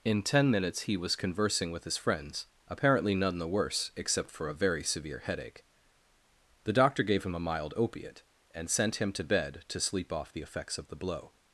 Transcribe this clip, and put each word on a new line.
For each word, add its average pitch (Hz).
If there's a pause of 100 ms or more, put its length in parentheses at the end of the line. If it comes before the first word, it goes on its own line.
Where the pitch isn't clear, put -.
In 104
ten 143
minutes 92
he 104
was 90
conversing 98
with 85
his -
friends, 76 (200)
apparently 104
none 95
the 85
worse 85
except -
for 78
a 76
very 80
severe 73
headache. - (1000)
The 107
doctor 131
gave 98
him 92
a 85
mild 80
opiate, - (320)
and 82
sent 110
him 101
to 95
bed 73
to 92
sleep 90
off 76
the 78
effects -
of 78
the 85
blow. 85 (200)